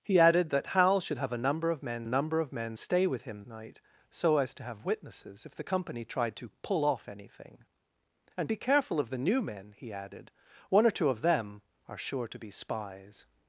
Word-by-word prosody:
He 190 -4 +4
added 170 0 +7
that 140 -1 0
Hal 190 +1 +5
should 180 - -4
have 135 -3 -3
a 120 - -2
number 145 +7 0
of 165 -4 -2
men 120 -2 -5
number 140 +7 0
of 155 -5 -2
men 115 -2 -5
stay 180 +9 +2
with - - -3
him 105 -6 -10
night, 110 -1 -14 0.3
so 155 -3 +3
as 135 -3 0
to - - -12
have 115 -3 -10
witnesses 100 +2 -6
if - - -15
the - - -8
company 180 -11 -3
tried 115 -1 -2
to 120 - -10
"pull 175 -7 0
off 145 -4 0
anything." 100 0 -15 0.8
"And - - -2
be 220 - 0
careful 270 - +2
of 135 -6 0
the 130 - -4
new 200 - +2
men," 105 - -9
he 115 - -11
added; 100 0 -11 0.4
"one 210 +4 +6
or - - +8
two 165 -7 +1
of 125 -4 -1
them 110 -12 +1 0.3
are - - -11
sure 125 -3 -3
to - - -11
be 110 - -12
spies." 100 -1 -8
130 Hz, 220 wpm, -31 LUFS, 110-170 Hz, 0.8 s, or